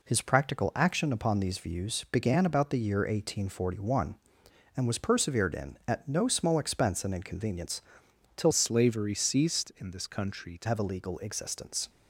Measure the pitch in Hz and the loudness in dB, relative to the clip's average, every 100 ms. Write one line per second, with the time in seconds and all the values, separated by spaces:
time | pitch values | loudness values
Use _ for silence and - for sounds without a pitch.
0 | - 117 - 131 139 - 98 - 175 - | 0 -2 4 2 2 -2 -2 2 2 2
1 | 156 113 117 101 95 92 - 85 101 - | -2 0 0 2 0 -4 -4 -4 -4 -6
2 | - 127 - 165 185 143 139 131 107 101 | 0 2 4 4 4 2 2 0 2 2
3 | - 107 - - 95 - 92 90 101 131 | 2 -2 -4 -4 -6 -2 -4 -2 0 0
4 | 87 95 _ _ - _ _ - 123 117 | 0 -6 _ _ -20 _ _ -2 0 0
5 | - 240 - 127 92 69 69 - - 113 | 0 2 2 2 2 0 -8 -10 -4 -4
6 | - 151 254 - 170 160 - - 120 107 | 0 0 2 0 2 0 0 0 0 2
7 | 98 92 - 90 107 87 - - _ - | -4 -4 -6 -4 -4 -4 -6 -10 _ -20
8 | _ _ _ - 165 - - 117 120 110 | _ _ _ 2 2 4 2 6 4 4
9 | 104 101 - 131 165 - - - 95 92 | -2 -2 0 2 2 0 -4 -10 -12 -8
10 | - - 98 - - 87 120 110 98 95 | -6 -4 -4 -6 -12 -6 -2 0 0 -2
11 | 92 90 107 - - - - - - _ | -6 -6 -6 -8 -8 -10 -8 -8 -8 _